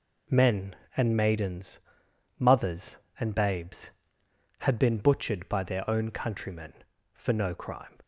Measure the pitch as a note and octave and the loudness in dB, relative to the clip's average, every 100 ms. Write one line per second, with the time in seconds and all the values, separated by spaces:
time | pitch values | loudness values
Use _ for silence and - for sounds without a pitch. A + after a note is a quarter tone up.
0 | _ _ _ B2+ B2+ G#2 G2 - - - | _ _ _ 4 4 2 -4 -12 -8 0
1 | A#2+ A2+ G#2+ G#2+ G2 F2+ F#2 - _ _ | 2 4 2 2 -2 -4 -10 -18 _ _
2 | _ _ _ _ B2+ C3 F#2 E2+ - - | _ _ _ _ 6 6 4 -4 -10 -14
3 | _ - A2+ G#2 G2+ F#2 E2+ - - _ | _ -6 -2 0 0 -2 -6 -12 -14 _
4 | _ _ _ _ _ _ - A2+ B2 A2 | _ _ _ _ _ _ -2 2 2 4
5 | C#3 C3+ - G2 - G#2 F#2 F#2+ F#2+ A2 | 2 2 -2 -4 -2 -4 -2 -4 0 -2
6 | A2 - A#2 G2 - E2+ D#2 - - _ | -2 -4 -6 -6 -8 -10 -14 -18 -20 _
7 | _ _ - A2 F#2+ E2+ - - - - | _ _ -2 0 0 -4 -8 -10 -12 -20